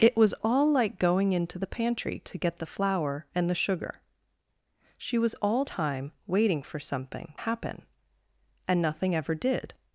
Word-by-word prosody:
It 230 Hz, +1 st, +7 dB
was 220 Hz, -2 st, +7 dB
all 265 Hz, +7 st, +4 dB
like 235 Hz, -8 st, +3 dB
going 185 Hz, +2 st, +3 dB
into 175 Hz, 0 st, -1 dB
the 195 Hz, -, -3 dB
pantry 235 Hz, +3 st, -2 dB
to 185 Hz, -, -8 dB
get 170 Hz, -1 st, -1 dB
the 165 Hz, -, -6 dB
flour 160 Hz, -6 st, -1 dB
and 175 Hz, -1 st, +2 dB
the 180 Hz, -, +1 dB
sugar. 180 Hz, 0 st, -1 dB, 1.0 s
She 235 Hz, -, -1 dB
was 230 Hz, -1 st, +3 dB
all 220 Hz, +6 st, +1 dB
time 145 Hz, -, -3 dB, 0.2 s
waiting 190 Hz, -5 st, +3 dB
for 150 Hz, -, -8 dB
something 145 Hz, +3 st, -6 dB
happen, 230 Hz, 0 st, -4 dB, 0.8 s
and 180 Hz, -1 st, +3 dB
nothing 165 Hz, +3 st, 0 dB
ever 160 Hz, 0 st, 0 dB
did. 255 Hz, +11 st, -1 dB
185 Hz, 165 wpm, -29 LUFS, 165-225 Hz, 1.0 s, It